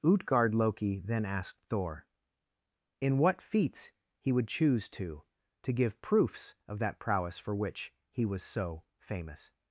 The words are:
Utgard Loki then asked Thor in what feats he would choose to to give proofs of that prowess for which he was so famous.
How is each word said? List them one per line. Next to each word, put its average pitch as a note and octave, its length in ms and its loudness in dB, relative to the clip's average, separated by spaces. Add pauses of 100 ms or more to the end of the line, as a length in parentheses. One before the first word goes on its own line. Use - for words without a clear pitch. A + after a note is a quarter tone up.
Utgard C3 520 4
Loki G#2+ 440 2
then A2 260 -2
asked G2 380 -6
Thor F2 440 -4 (920)
in C3+ 200 2
what F3 220 4
feats - 500 0 (280)
he C3 120 0
would B2 160 2
choose C3 420 2
to E2 340 -8 (380)
to B2+ 120 -2
give A#2+ 280 0
proofs - 540 0 (120)
of G#2 120 -8
that G#2+ 180 -2
prowess F2+ 400 -2
for G#2 180 -6
which G2+ 380 -6 (160)
he A#2+ 160 -2
was G2 160 -2
so E2+ 420 -6 (140)
famous. D#2+ 540 -10 (180)